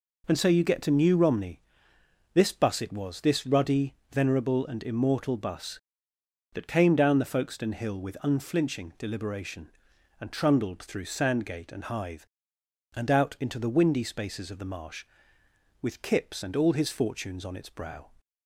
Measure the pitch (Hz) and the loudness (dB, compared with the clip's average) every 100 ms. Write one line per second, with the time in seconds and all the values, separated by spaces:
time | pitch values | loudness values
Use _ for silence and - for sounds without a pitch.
0 | _ _ - 156 190 175 170 - - 143 | _ _ 0 2 4 4 4 0 2 4
1 | 170 180 170 113 92 82 _ _ _ _ | 6 6 4 4 -2 -10 _ _ _ _
2 | _ _ _ 170 196 - 131 - 110 101 | _ _ _ 4 4 2 0 0 -6 -6
3 | 95 87 151 139 131 139 135 139 139 _ | -8 0 2 2 2 2 4 0 0 _
4 | _ 139 135 131 127 127 135 113 123 117 | _ 0 2 2 2 0 -2 -6 -4 0
5 | 131 131 - 120 107 82 - - _ _ | 2 2 0 -4 -4 -8 -12 -14 _ _
6 | _ _ _ _ _ - - 165 175 151 | _ _ _ _ _ -12 -2 4 6 6
7 | 143 139 127 131 127 - 110 98 113 98 | 4 4 2 -2 -4 -6 -6 -6 -6 -6
8 | 95 - 147 139 - 175 143 - 85 _ | -8 -6 -2 -2 0 -2 -2 -6 -14 _
9 | 110 107 107 101 92 - 80 _ _ _ | -8 -6 -6 -6 -8 -12 -16 _ _ _
10 | _ _ 110 - 156 139 101 87 - 101 | _ _ -12 0 4 4 2 -6 -10 -10
11 | 87 - 135 123 101 87 85 101 - 117 | -10 -2 0 0 -4 -10 -12 -14 -8 -6
12 | 90 82 _ _ _ _ _ _ _ - | -6 -10 _ _ _ _ _ _ _ -6
13 | 120 139 139 - 127 120 117 131 170 131 | 2 2 2 -4 -6 -4 0 4 4 2
14 | 113 - 101 - 87 98 95 90 80 - | -4 -6 -8 -8 -12 -10 -10 -10 -10 -14
15 | - _ _ _ _ _ _ _ 123 - | -18 _ _ _ _ _ _ _ -8 -6
16 | - 214 - - 95 135 160 147 147 - | -2 -2 -2 -10 -4 2 2 2 -2 -2
17 | 110 98 98 92 92 92 - - 82 76 | -4 -4 -10 -10 -10 -12 -14 -12 -12 -12
18 | - _ _ _ | -18 _ _ _